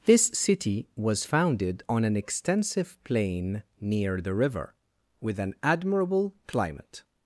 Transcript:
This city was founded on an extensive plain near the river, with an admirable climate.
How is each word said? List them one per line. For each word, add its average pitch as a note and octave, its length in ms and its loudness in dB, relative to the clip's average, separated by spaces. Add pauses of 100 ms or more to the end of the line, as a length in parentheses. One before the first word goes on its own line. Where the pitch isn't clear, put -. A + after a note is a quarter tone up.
This A#3 280 6
city A2+ 600 0
was G#2+ 300 0
founded A2+ 640 0
on A2+ 160 2
an G#2+ 140 2
extensive - 840 -2
plain G2 600 -2 (160)
near G2+ 400 0
the F#2 140 -4
river, A2+ 400 -2 (460)
with G#2+ 180 -4
an G2 240 -4
admirable F#3+ 720 0 (140)
climate. E2+ 560 -6 (220)